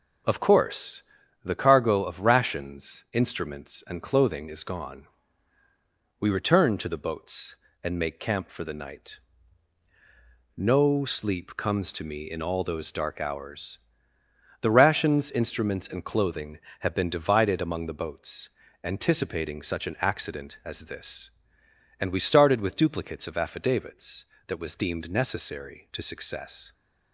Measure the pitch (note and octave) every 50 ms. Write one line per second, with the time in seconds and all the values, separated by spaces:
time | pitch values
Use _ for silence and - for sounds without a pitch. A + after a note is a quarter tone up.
0 | _ _ _ _ _ - G#2+ - - - G3+ C3 C#2 - - - - - - -
1 | _ _ _ _ _ _ _ _ _ F2+ F2+ - - C3+ C3+ C3 A#2 A#2 G#2 G2
2 | F#2+ F2+ D#2+ F2+ F#2+ A2+ A#2+ B2+ A#2 - - D2 C#2 C#2 C#2+ C#2 - - - -
3 | - _ - A#2 B2 - - - E2+ D2 C#2+ C#2+ C#2+ - - - - - F2+ E2+
4 | - - - C3+ C#3 A2 E2 D2 D2+ D#2+ D#2 D#2 - - F#2 F2 D2+ C2 C2 C2+
5 | - _ _ _ _ _ _ _ _ _ _ _ _ _ _ _ _ _ _ _
6 | _ _ _ _ A2 G#2+ F#2+ F#2+ - - D#3+ F#3+ F3 B2 G#2 F2+ - F2 E2 D2
7 | - E2 D#2 - _ - - - - - - _ _ _ _ _ - F2 F2+ F2
8 | E2 E2 - _ - - G#2+ G2 F2 - - - E2 D#2 D#2 D2+ C#2+ C#2 C#2+ -
9 | _ - - - _ _ _ _ _ _ _ _ _ _ _ _ _ _ _ _
10 | _ _ _ - - - - _ _ _ _ - F#2 A2 B2+ C#3+ D3 C#3+ C#3+ C#3+
11 | C#3 B2+ - - - G#2 F#2+ F2+ - - - - - G#2+ G#2 G2+ F#2+ - - -
12 | E2 D#2 D2+ D2 D#2 D#2+ E2 D#2+ D#2+ F2 F#2 F#2 F2+ F2 E2+ D#2+ D#2 - - E2+
13 | D#2 D2+ - - D#2 D2 C#2+ C#2+ C#2 C#2+ D2 D2 - - - _ _ _ _ _
14 | _ _ _ _ _ _ _ _ _ _ - _ - A2+ A2 B2 C#3 D#3 D3+ -
15 | - D3+ D3 D3 C#3+ - - A#2+ A#2 - - - A2 G#2 G2 F#2+ - - - F2+
16 | - - - A2 G2+ F2+ D#2+ D#2 D2+ D2+ D#2 - _ - - _ - F2+ D#2+ G2
17 | F2+ E2+ E2+ E2+ D#2+ - G2+ A2 A2+ G2+ F#2+ E2 F2+ E2+ E2+ E2 E2 D#2+ D#2 D2+
18 | E2+ D#2+ C#2+ - - - - - - - _ _ _ _ _ _ - F2 F#2+ G2
19 | - - D#3+ - - - - E2 D#2+ D#2 D2 D2+ - - F#2+ F2 - E2+ D#2+ -
20 | - G2 G#2 - - - D2+ D2 C#2+ C#2+ - - _ D#2+ D2+ - D#2+ - C#2 C2
21 | - - - - - - _ _ _ _ _ _ _ _ _ _ _ _ _ _
22 | F#2+ F#2+ F2+ F#2+ - - - D3 D3 C#3+ C3+ A#2 G2+ F#2+ - - D#3 D#3 - G2
23 | - - D#2 - - - D2+ E2+ E2 D#2 - - - B2 C3 G#2+ - - - -
24 | - - - - - _ _ _ _ - F#2 D#2 E2 D2+ - - G#2 F2+ E2+ E2
25 | D#2+ E2 F2+ A2+ C3 - - - - - D2+ C#2+ C#2 C#2 - - _ _ - -
26 | - - - - - - - C#2 C#2 - - - - - _ _ _ _ _ _
27 | _ _